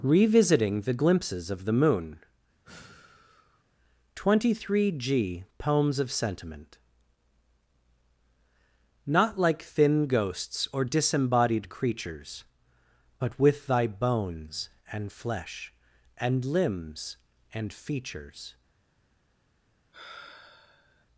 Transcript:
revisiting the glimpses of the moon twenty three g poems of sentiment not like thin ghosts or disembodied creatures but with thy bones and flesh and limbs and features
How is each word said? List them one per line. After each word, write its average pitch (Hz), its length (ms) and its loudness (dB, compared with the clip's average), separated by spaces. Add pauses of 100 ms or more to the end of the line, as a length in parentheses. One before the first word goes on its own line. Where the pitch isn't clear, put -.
revisiting 160 800 4
the 127 140 -2
glimpses 120 560 0
of 92 140 -6
the 107 80 0
moon 107 420 2 (2000)
twenty 220 420 2
three 202 360 0
g 120 520 -2 (140)
poems 147 400 2
of 131 120 -2
sentiment 82 680 -6 (2250)
not 196 320 2
like 165 240 2
thin 151 460 4
ghosts 107 640 -2
or 135 140 -2
disembodied 123 840 2
creatures 85 760 -6 (760)
but 123 220 -6
with 143 280 4
thy 123 180 2
bones 98 840 -4 (240)
and 104 180 -8
flesh - 600 -10 (460)
and 127 260 0
limbs 110 720 -4 (380)
and 110 180 -6
features - 840 -10 (2500)